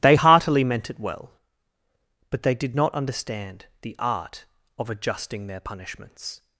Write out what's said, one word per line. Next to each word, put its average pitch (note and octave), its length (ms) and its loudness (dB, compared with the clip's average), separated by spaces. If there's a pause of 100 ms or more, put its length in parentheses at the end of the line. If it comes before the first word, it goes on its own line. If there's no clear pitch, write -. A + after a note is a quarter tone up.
They C#3+ 140 8
heartily D#3 500 6
meant B2 260 -2
it - 100 -12
well, F#2 340 -8 (960)
but - 120 -6
they B2+ 120 2
did B2 220 -4
not D3 200 0
understand G#2+ 720 -6 (160)
the A2+ 160 -12
art A2 480 -4 (320)
of A2+ 120 -6
adjusting G#2 580 -6
their F#2+ 140 -10
punishments." - 800 -14 (180)